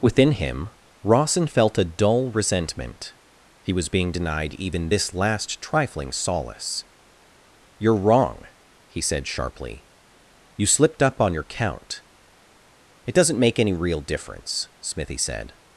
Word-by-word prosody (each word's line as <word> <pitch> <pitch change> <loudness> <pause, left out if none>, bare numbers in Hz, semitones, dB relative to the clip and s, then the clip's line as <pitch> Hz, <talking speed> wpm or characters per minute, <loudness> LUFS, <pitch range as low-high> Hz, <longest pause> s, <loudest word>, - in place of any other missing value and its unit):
Within 130 +4 +6
him, 65 - -4 0.3
Rawson 150 - +4
felt 115 -7 +2
a 100 - +4
dull 110 +9 +1
resentment. 90 - -3 0.5
He - - -4
was 90 -4 -1
being 90 -3 0
denied 75 -4 -4
even 90 -3 -5
this 105 +3 +1
last 100 +3 -2
trifling 65 -2 -2
solace. 80 -9 -3 0.9
"You're 110 +1 +4
wrong," 110 +6 +3 0.4
he - - -9
said 65 - -1
sharply. - - -8 0.7
"You 105 - 0
slipped 155 +5 +5
up 135 -1 +3
on 100 -5 +3
your 80 - -4
count." - - -6 1.0
"It - - -6
doesn't 170 -6 +5
make 115 -1 +4
any 110 -5 +3
real 85 -2 -2
difference," 70 - -5
Smithy - - -6
said. 60 0 -3
100 Hz, 135 wpm, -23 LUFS, 85-120 Hz, 1.0 s, Within